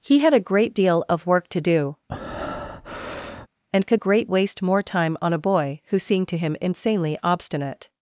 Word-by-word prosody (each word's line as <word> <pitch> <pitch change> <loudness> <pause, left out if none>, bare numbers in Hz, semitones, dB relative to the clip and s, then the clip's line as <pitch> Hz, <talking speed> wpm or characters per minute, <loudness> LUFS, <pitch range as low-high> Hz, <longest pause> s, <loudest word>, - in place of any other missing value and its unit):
He 285 0 +5
had 320 +1 +5
a 260 - +7
great 210 +3 +1
deal 180 -6 +2
of 170 0 -1
work 180 0 +2
to 175 - -2
do, 155 -3 +1 1.8
and 195 0 +2
could 230 -2 +2
great 205 +1 +2
waste 190 +1 0
more 190 +2 +2
time 165 -5 -1
on 170 - 0
a - - +1
boy 155 -4 -1
who 195 - 0
seemed 185 -2 0
to 170 - -2
him 160 -2 -2
insanely 180 -3 -1
obstinate. 155 -6 -3
180 Hz, 180 wpm, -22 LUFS, 165-195 Hz, 1.8 s, a